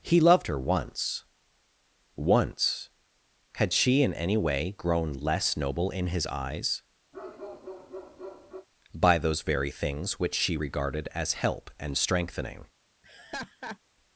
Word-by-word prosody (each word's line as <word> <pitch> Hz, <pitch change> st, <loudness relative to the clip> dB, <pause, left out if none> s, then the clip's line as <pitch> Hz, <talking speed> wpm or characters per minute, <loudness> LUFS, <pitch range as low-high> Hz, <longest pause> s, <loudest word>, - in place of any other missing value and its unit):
He 175 Hz, -, +5 dB
loved 170 Hz, +2 st, +7 dB
her 70 Hz, -, -2 dB
once 65 Hz, -, -2 dB, 0.9 s
once. -, -, +2 dB, 0.7 s
Had -, -, +1 dB
she 130 Hz, +3 st, +5 dB
in -, -, +1 dB
any 95 Hz, +6 st, 0 dB
way 80 Hz, +1 st, -1 dB
grown 85 Hz, -3 st, -1 dB
less 75 Hz, +3 st, 0 dB
noble 75 Hz, +6 st, -2 dB
in 90 Hz, -1 st, -3 dB
his 90 Hz, -3 st, -1 dB
eyes, -, -, -3 dB, 2.1 s
by 85 Hz, +1 st, +6 dB
those 80 Hz, -1 st, -1 dB
very 70 Hz, -2 st, -1 dB
things 75 Hz, +7 st, -4 dB
which 90 Hz, -, -1 dB
she 85 Hz, -4 st, +1 dB
regarded 75 Hz, 0 st, -4 dB
as -, -, 0 dB
help -, -, -3 dB
and 70 Hz, -1 st, -3 dB
strengthening? 90 Hz, -2 st, -1 dB
80 Hz, 115 wpm, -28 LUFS, 75-90 Hz, 2.1 s, loved